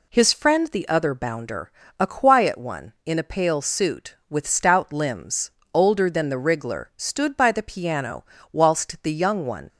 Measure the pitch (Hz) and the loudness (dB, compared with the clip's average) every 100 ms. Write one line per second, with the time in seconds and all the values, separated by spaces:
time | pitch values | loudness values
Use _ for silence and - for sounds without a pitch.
0 | _ - 226 - 302 311 320 208 - 160 | _ 2 2 2 2 2 0 -4 0 0
1 | 156 131 120 113 113 101 78 _ - - | 0 -4 -6 -8 -8 -10 -10 _ -20 -4
2 | 190 - 269 262 180 - 123 85 69 _ | -4 2 6 6 4 -2 -10 -10 -12 _
3 | - 165 - - 175 151 - - 185 107 | -4 -4 -4 -2 -2 -2 -4 -2 -2 -4
4 | - _ _ 151 - - 185 185 - 147 | -14 _ _ -6 -2 0 4 2 2 -4
5 | 147 101 - - - _ _ 160 190 208 | -4 -4 -8 -8 -8 _ _ 2 4 4
6 | 185 165 151 131 143 165 127 85 - _ | 0 0 -2 -2 0 0 -2 -8 -10 _
7 | - - 294 277 247 220 214 196 170 151 | -8 -2 -2 2 2 0 -8 -8 -4 -4
8 | 120 - _ - _ 151 160 160 - - | -4 -10 _ -20 _ 2 4 4 -6 -6
9 | 156 156 180 208 135 92 67 | -6 -2 -2 -2 -6 -8 -12